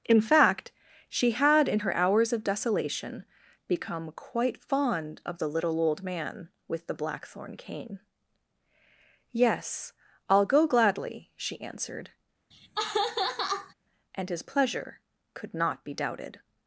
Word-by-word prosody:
In 225 -1 +7
fact, 305 +8 +5 0.4
she 240 -1 +2
had 295 +4 +6
in 210 - +1
her 200 -4 -1
hours 205 +6 +4
of 225 -2 -1
desolation 205 +3 -2 0.4
become 165 -3 -3
quite 240 +8 -3
fond 240 - -1
of 175 -1 -6
the 155 - -2
little 165 +1 -1
old 160 +3 +1
man 180 0 -6 0.2
with 165 0 -5
the - - -3
blackthorn 155 0 -8
cane. 200 -1 -10 1.3
"Yes, 240 0 +1 0.3
I'll 200 +1 +6
go 295 +8 +6
gladly," 230 -8 +2
she - - -6
answered, - - -7 2.0
and 190 -1 -6
his 170 -2 -3
pleasure 275 -3 -1 0.3
could - - -12
not - - -1
be - - -8
doubted. - - -6
200 Hz, 120 wpm, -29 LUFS, 170-240 Hz, 2.0 s, In